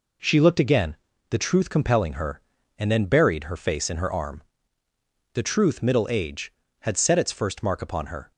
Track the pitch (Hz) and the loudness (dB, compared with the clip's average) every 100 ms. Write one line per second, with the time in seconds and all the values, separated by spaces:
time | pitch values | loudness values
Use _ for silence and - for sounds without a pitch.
0 | _ _ - 151 165 170 123 135 82 - | _ _ 0 4 4 4 2 2 2 -6
1 | _ _ _ 113 - 180 175 156 127 117 | _ _ _ -4 0 0 2 0 2 2
2 | 85 67 78 - _ _ _ _ 104 110 | 0 -4 -6 -8 _ _ _ _ 0 0
3 | 95 143 147 78 76 - - 76 - 82 | 2 2 2 0 -8 -6 -4 -4 -4 -4
4 | 90 90 73 73 _ _ _ _ _ _ | -4 -4 -8 -12 _ _ _ _ _ _
5 | _ _ _ - - - 196 - 113 123 | _ _ _ -6 -2 2 2 2 2 2
6 | 101 117 78 71 - _ _ _ - 101 | 2 -2 -4 -8 -14 _ _ _ -4 -2
7 | - 175 - - 101 - 104 90 - 80 | 2 2 0 -4 -6 -2 -4 -4 -4 -6
8 | 73 78 - | -6 -12 -12